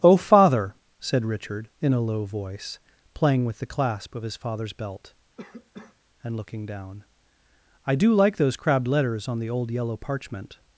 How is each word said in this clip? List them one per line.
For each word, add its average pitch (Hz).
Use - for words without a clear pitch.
"Oh, 180
father!" 139
said 120
Richard, 110
in 143
a 123
low 110
voice, 98
playing 135
with 117
the 131
clasp 120
of 113
his 110
father's 110
belt, 101
and 117
looking 107
down, 101
"I 135
do 220
like 202
those 135
crabbed 135
letters 123
on 117
the 113
old 120
yellow 117
parchment." -